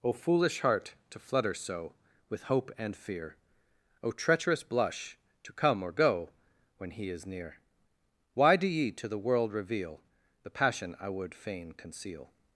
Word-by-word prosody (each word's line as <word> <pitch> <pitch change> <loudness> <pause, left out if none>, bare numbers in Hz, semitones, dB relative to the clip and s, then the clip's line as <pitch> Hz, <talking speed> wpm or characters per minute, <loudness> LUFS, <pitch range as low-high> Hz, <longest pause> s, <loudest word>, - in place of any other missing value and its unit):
O 120 - +2
foolish 170 +2 +2
heart, - - +2 0.2
to - - -13
flutter - - 0
so 85 -1 -7 0.3
With - - -7
hope 130 -1 0
and 105 -2 -6
fear; 85 -6 -9 0.6
O 115 - -1
treacherous 165 +4 +3
blush, - - -2 0.2
to - - -15
come 135 -11 +3
or 90 - -6
go 85 +1 +3 0.5
When 95 -3 -10
he 105 -4 -7
is 85 -1 -8
near; 90 -6 -10 0.8
Why 145 +7 +9
do 195 0 +1
ye 165 -5 +1
to 115 - -8
the 105 -1 -5
world 115 -1 +2
reveal 95 -7 -5 0.4
The - - -13
passion 85 -2 0
I 95 +1 -7
would 95 -3 -7
fain 90 -6 -9
conceal? - - -13
105 Hz, 165 wpm, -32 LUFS, 90-130 Hz, 0.8 s, Why